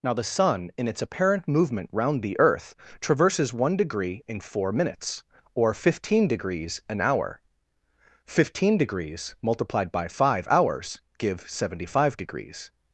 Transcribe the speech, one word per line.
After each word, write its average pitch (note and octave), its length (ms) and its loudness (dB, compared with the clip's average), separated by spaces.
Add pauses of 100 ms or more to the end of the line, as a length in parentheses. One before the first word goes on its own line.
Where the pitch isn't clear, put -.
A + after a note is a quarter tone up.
Now B2 120 0
the A#2 80 -2
sun, G#2+ 560 0
in B2 80 0
its A2+ 160 -4
apparent F#3 440 0
movement C#3+ 460 2
round A#2+ 300 0
the G2 180 -2
earth, C3+ 340 4 (280)
traverses D3+ 500 2
one B2+ 240 0
degree G#2+ 520 -4
in G#2+ 120 -8
four G2 320 -2
minutes, - 520 -4 (300)
or A2+ 200 4
fifteen G#3 520 2
degrees F2+ 640 -4
an G2+ 140 -4
hour. G2+ 400 0 (840)
Fifteen F#3+ 520 2
degrees F2+ 640 -4
multiplied A2 500 -2
by E2+ 160 -2
five B2 420 0
hours C3+ 500 2 (180)
give F#2+ 320 -2
seventy F2 360 -4
five C#3 300 2
degrees. - 560 -12 (220)